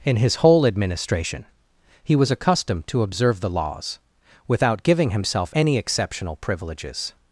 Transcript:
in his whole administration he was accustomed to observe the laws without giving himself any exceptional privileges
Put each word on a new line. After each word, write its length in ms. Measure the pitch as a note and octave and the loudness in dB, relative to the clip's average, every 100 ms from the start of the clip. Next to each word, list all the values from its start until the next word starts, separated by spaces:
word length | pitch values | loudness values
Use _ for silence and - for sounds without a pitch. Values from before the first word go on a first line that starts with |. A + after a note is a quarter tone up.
in 140 | C#3+ A#2 | 0 2
his 180 | A#2+ | 2
whole 300 | - D#3+ E3 | 4 6 6
administration 800 | C3 G2 F#2+ E2+ - E2+ E2 C2 - _ _ _ _ _ | 4 2 -2 -2 -4 -4 -4 -10 -14 _ _ _ _ _
he 120 | - | 0
was 160 | D3 C#3 | 2 2
accustomed 560 | C3 - F3+ - F2 - | 2 2 0 0 -6 -4
to 160 | B2+ | -4
observe 360 | G#2 F#2 B2 G2 | -2 0 0 0
the 100 | F#2+ | -2
laws 500 | F2 D#2 - - - _ _ _ _ - | -2 -4 -8 -12 -14 _ _ _ _ -4
without 360 | A#2+ B2+ A2 | 0 2 2
giving 280 | - E3+ C#3 | 2 2 2
himself 420 | G2+ F#2 G2+ F2+ | 0 -2 -2 -2
any 240 | D#3 D#3 C3 | 0 2 0
exceptional 600 | - - F#2+ - F2+ D#2 | -2 -4 -4 -6 -8 -8
privileges 760 | - F2 E2 D#2+ C#2+ - - _ _ | -6 -6 -6 -10 -10 -10 -12 _ _